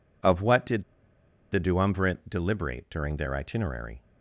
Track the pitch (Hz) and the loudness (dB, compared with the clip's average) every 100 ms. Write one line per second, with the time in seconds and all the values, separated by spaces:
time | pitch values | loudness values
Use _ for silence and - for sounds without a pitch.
0 | _ _ 95 87 104 123 - 113 - _ | _ _ 2 4 4 4 2 -4 -4 _
1 | _ _ _ _ _ 98 87 90 98 95 | _ _ _ _ _ 0 2 2 2 2
2 | 95 85 - 90 87 107 73 62 - 80 | 0 0 -6 -4 -2 -2 -4 -8 -8 -6
3 | 73 73 69 69 - 113 95 58 57 57 | -4 -2 -2 -4 -4 -4 -4 -4 -10 -14
4 | _ _ | _ _